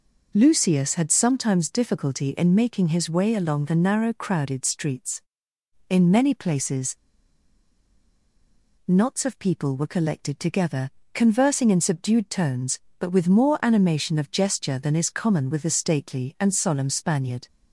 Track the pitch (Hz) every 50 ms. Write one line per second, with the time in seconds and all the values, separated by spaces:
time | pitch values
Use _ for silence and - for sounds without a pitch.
0 | _ _ _ _ _ _ _ 202 240 302 320 - - 196 160 139 139 - - 175
1 | 165 151 - - - 240 262 254 - 226 196 180 160 - - 240 247 - 202 -
2 | - 139 131 - 143 135 - - - 180 180 214 240 233 - 208 185 156 160 175
3 | 165 170 160 175 190 220 233 208 180 160 147 147 147 147 165 165 175 190 208 220
4 | 226 233 226 _ - - 196 160 139 131 135 127 - - - - - 151 131 127
5 | _ - - - _ _ _ _ _ _ _ _ _ _ _ _ _ _ 185 185
6 | 180 170 185 233 262 285 254 _ - 180 151 135 - - 143 131 131 - - _
7 | _ _ _ _ _ _ _ _ _ _ _ _ _ _ _ _ _ _ _ _
8 | _ _ _ _ _ _ _ _ _ _ _ _ _ _ _ _ _ - 180 185
9 | 214 269 _ - - 262 - _ - 190 160 _ - 139 135 131 151 - - 180
10 | 160 156 147 _ - 147 143 _ - 170 - 196 180 156 - 131 131 135 _ -
11 | - _ _ - 240 226 208 240 269 285 277 - 262 220 196 175 - - 175 160
12 | - 208 220 233 202 _ - 196 175 139 127 123 127 131 - - _ - _ _
13 | 185 180 180 190 165 175 190 220 262 294 302 - - 240 226 208 190 175 160 147
14 | - - 165 151 147 _ - - 190 196 - - - - 135 127 - 151 151 165
15 | 165 - _ - - 226 202 151 131 131 156 151 147 165 - - - - 160 143
16 | - - - 131 127 131 - _ 196 202 190 - - 185 151 139 135 139 - -
17 | - 180 156 139 131 127 123 123 - _ _ _ _ _